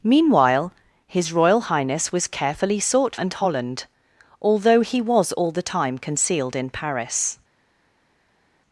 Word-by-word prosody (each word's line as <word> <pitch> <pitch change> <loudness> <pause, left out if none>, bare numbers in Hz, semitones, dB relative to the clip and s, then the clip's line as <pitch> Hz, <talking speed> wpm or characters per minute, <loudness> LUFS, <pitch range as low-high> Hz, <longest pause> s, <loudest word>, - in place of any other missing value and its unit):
Meanwhile 185 - +4 0.3
his 180 -3 -2
"Royal 170 +7 +4
Highness" 145 - -2
was 180 -1 -1
carefully 190 +8 -2
sought 255 +4 +1
and 185 +2 -3
Holland, 130 -10 -4 0.6
although 215 +3 +4
he 250 +2 -2
was 225 -6 +1
all 170 -1 -2
the 180 +1 -5
time 130 -8 -2
concealed 140 -1 -1
in 130 0 -4
Paris. 130 -4 -3
175 Hz, 125 wpm, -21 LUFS, 140-210 Hz, 0.6 s, Meanwhile